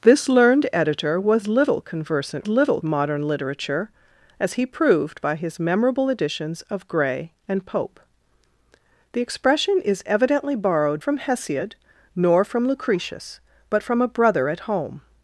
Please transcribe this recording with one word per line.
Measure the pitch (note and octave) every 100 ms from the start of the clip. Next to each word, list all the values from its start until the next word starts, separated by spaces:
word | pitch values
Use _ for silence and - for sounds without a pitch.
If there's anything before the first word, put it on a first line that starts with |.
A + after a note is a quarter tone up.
This | A3 C#4+ -
learned | B3+ A#3+ C4+ C#4+
editor | E3+ D3+ D3+ D3+ E3+
was | G3+ A3+ G#3
little | A3+ C#4+ -
conversant | - D#3+ D#3 D3+ - D3 G#3
little | A3+ C#4 -
modern | D#3 D3 C#3+ D3 D3
literature, | D3 C#3 C#3+ - C#3+ A3 _ _ _ _ _
as | F#3+
he | - B3+
proved | - D#4 E3+ D3 -
by | D3
his | D3+ E3 -
memorable | E3 F#3 B3 C4 C4+
editions | A#3+ D3+ - D#3 E3 -
of | G3+ -
Gray | E3 C#3 C3 E3 _ -
and | G3 F#3
Pope. | G3+ - _ _ _ _ _ _ _ _ _ _ _ _
The | A#3+
expression | A#3+ - C4 D4 - G4
is | G3+ G3 -
evidently | G#3+ B3+ C#4+ C#4+
borrowed | C4 F#3+ E3 D3 D3+
from | - C#4+
Hesiod, | - B3 - C3+ G#3 - _ _ _
nor | - F3 F3
from | G3+ A#3+ B3
Lucretius, | C4+ - F3+ - - - - _ _ _
but | G#3+
from | - A#3+
a | B3
brother | A#3 A#3 F3 C3
at | E3
home. | - G3 C3+ C#3+ _ _